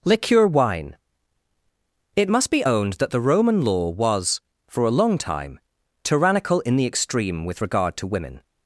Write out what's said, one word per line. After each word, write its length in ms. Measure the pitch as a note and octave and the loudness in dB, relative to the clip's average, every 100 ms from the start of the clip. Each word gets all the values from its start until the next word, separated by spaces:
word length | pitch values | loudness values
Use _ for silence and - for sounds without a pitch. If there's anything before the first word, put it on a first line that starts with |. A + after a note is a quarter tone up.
LIQUEUR 440 | F3 A3 - A3+ G#3 | 2 0 4 4 4
WINE. 480 | D3 A#2+ F2 D2 - _ _ _ _ _ _ _ _ _ _ _ | 4 2 -2 -8 -18 _ _ _ _ _ _ _ _ _ _ _
It 120 | - G3 | -2 0
must 220 | A#3 C4 | 0 2
be 160 | D4+ | 0
owned 300 | C3+ A2 G2+ G2 | 2 0 0 -2
that 100 | - | -2
the 100 | B2 | 0
Roman 440 | B2 F3 A#3 G#3+ | 2 2 2 2
law 240 | A#2+ F#2 E2+ | 2 0 -2
was, 520 | F2 A2+ G2+ F2+ - _ _ _ | -2 0 0 -2 -6 _ _ _
for 160 | - | -2
a 100 | A#2 | 0
long 240 | B2+ A3+ F#3+ | 2 2 0
time, 400 | - D2+ C#2+ C2+ _ _ _ _ | -4 -6 -8 -14 _ _ _ _
tyrannical 560 | - D3 F3+ G3 - F3 | -2 2 2 0 0 -2
in 160 | A#2+ C3 | 2 0
the 100 | B2 | 0
extreme 580 | - - B2 G2 E2+ | -2 -2 -2 -2 -4
with 200 | E2+ F2+ | -6 -6
regard 340 | G2+ G#2 F2+ - | -2 -2 -2 -4
to 100 | F#2+ | -6
women. 340 | G2 C#2+ C2 _ _ | -6 -6 -14 _ _